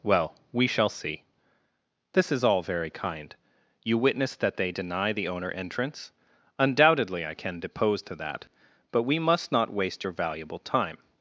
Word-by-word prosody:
Well, - - +3 0.2
we 125 +1 +4
shall 110 -4 +3
see. - - -6 0.9
This 185 -3 +3
is 130 -3 0
all 95 - +5
very 85 -1 -3
kind. 80 -3 -7 0.5
You 115 +1 +2
witness 135 +2 +2
that - - -1
they 90 -1 0
deny 95 +3 -2
the 105 -1 -2
owner 90 0 -4
entrance?" 110 - -5 0.5
"Undoubtedly 135 - +5
I 75 - -6
can 85 +1 -7
depose 105 +3 0
to - - -10
that. - - -7 0.4
But 120 -1 +3
we 145 +6 +2
must 165 +1 +2
not 115 - +3
waste 95 -3 -2
your 95 - -3
valuable 80 -2 -5
time." - - -1
105 Hz, 165 wpm, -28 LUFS, 90-130 Hz, 0.9 s, all